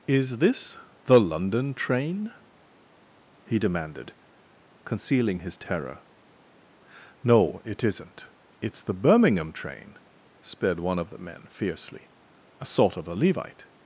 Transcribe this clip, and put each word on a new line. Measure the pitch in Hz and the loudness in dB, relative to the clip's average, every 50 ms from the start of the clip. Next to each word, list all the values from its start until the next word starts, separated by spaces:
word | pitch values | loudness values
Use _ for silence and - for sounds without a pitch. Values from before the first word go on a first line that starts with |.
| _ | _
"Is | - 135 135 135 131 123 110 | 2 2 2 2 0 0 2
this | 151 214 269 - - - - - - - - _ _ | 2 2 2 0 -6 -8 -10 -12 -18 -20 -20 _ _
the | - 127 120 | 8 8 8
London | 104 82 78 82 92 95 104 120 131 143 131 | 8 6 0 -2 -2 0 0 -2 -2 -2 -6
train?" | - - - 127 123 139 156 180 202 214 226 - - - - _ _ _ _ _ _ _ _ _ _ _ _ _ _ _ _ _ _ _ | -6 -2 -2 -2 -2 -2 -4 -6 -6 -6 -8 -10 -16 -20 -20 _ _ _ _ _ _ _ _ _ _ _ _ _ _ _ _ _ _ _
he | - 117 107 | -2 -2 0
demanded, | 107 95 87 85 78 78 73 69 58 - - _ _ _ _ _ _ _ _ _ _ _ _ _ _ | 0 0 0 -2 -6 -6 -12 -14 -16 -16 -18 _ _ _ _ _ _ _ _ _ _ _ _ _ _
concealing | - 120 104 - - 143 127 120 107 95 90 | -8 -6 -6 -2 0 2 2 2 0 -2 -4
his | 85 92 - | -6 -10 -10
terror. | - - - 95 82 71 64 71 - - - _ _ _ _ _ _ _ _ _ _ _ _ _ _ _ - - - - - - _ - | -10 -6 -4 -4 -4 -4 -8 -12 -14 -20 -20 _ _ _ _ _ _ _ _ _ _ _ _ _ _ _ -20 -20 -20 -20 -20 -20 _ 2
"No, | 120 120 110 92 80 87 95 - | 4 6 6 6 2 -2 -8 -10
it | 113 101 - - | -10 -6 -2 -2
isn't. | 110 92 - - 90 _ - - - _ _ _ _ _ _ | -2 -2 -4 -12 -16 _ -20 -20 -20 _ _ _ _ _ _
It's | - 110 - - | -10 -8 -8 -8
the | - - 98 | -6 -6 -6
Birmingham | 92 104 151 208 240 233 160 107 87 78 80 - | 0 4 4 6 6 6 4 4 2 -2 -4 -10
train," | - - 76 67 - - - - - - _ _ _ _ _ _ _ | -12 -12 -12 -12 -14 -18 -20 -20 -20 -20 _ _ _ _ _ _ _
sped | - - - _ 117 95 87 82 | -14 -14 -6 _ 0 0 0 0
one | 85 90 90 87 | -2 -2 0 -2
of | 82 - | -4 -6
the | - | -10
men | - 90 85 - - - - | -14 -14 -14 -16 -16 -20 -20
fiercely | - - 110 92 82 - - - - - - _ _ _ _ _ _ _ _ _ _ _ | -10 -6 -4 -4 -4 -6 -10 -12 -14 -16 -20 _ _ _ _ _ _ _ _ _ _ _
a | 135 | -8
sort | - - - 117 95 - | -2 4 4 4 4 2
of | 92 78 | -4 -8
a | 85 85 | -6 -2
Levite. | 98 143 190 165 - - - - - - - _ _ _ | 2 2 2 2 0 -4 -10 -14 -20 -20 -20 _ _ _